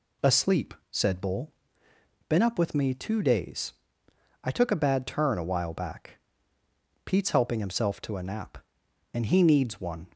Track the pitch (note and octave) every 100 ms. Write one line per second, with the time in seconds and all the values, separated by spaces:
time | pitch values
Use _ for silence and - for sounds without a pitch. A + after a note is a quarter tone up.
0 | _ _ C#3 - - F#3+ - - _ -
1 | G#2 F#2 F#2+ G2 D#3 _ _ _ _ _
2 | _ _ _ E3 A3+ A#3 E3+ D3 C3+ C3
3 | - A3 C#3 A2 - - - _ _ _
4 | _ _ _ _ - - A#3+ E3+ C#3+ C3+
5 | B2+ - D3+ G2 E2 F2+ E2+ E2 F2 -
6 | - - _ _ _ _ _ _ _ _
7 | - G3 F#3+ C#3+ A#2+ A#2 G2 - G#2+ G2
8 | - G2 F#2 G#2 - - _ _ _ _
9 | _ A#2+ A2 F3+ E3+ D3 B2 - F2+ E2
10 | E2+